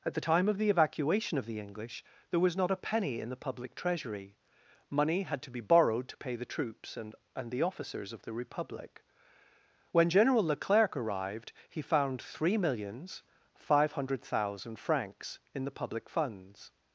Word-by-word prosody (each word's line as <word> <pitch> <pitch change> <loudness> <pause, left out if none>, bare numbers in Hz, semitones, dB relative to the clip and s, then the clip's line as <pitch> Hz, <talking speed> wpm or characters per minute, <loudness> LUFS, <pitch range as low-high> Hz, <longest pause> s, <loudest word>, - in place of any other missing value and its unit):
At - - -3
the - - 0
time 170 +4 +4
of 210 -1 +2
the 215 -1 +2
evacuation 165 0 +3
of 130 - -4
the 110 -1 -6
English, 105 +3 -9 0.3
there 170 - +3
was 180 -1 +4
not 185 -1 +1
a 190 - +2
penny 195 - -1
in 120 - -5
the 130 - -8
public 130 -3 -6
treasury; 110 - -4 0.5
money 155 +6 +2
had 145 -6 -4
to 135 - -10
be 120 - -6
borrowed 125 -1 +5
to - - -12
pay 125 -3 -5
the 125 - -6
troops 120 -6 -6
and 110 -1 -9 0.2
and 120 -3 -6
the 125 - 0
officers 170 - -3
of - - -12
the - - -8
Republic. 120 +2 -8 0.9
When 170 0 +6
General 220 +5 +6
Leclerc 190 +5 +3
arrived, 105 -1 -4 0.2
he 160 - -6
found 140 -4 +1
three 180 +8 0
millions, 130 - -3 0.4
five 150 0 +4
hundred 135 -3 -2
thousand 105 +2 -3
francs - - -2
in 135 - -3
the 140 - -4
public 115 -3 -6
funds. 100 - -4
135 Hz, 175 wpm, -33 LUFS, 115-170 Hz, 0.9 s, When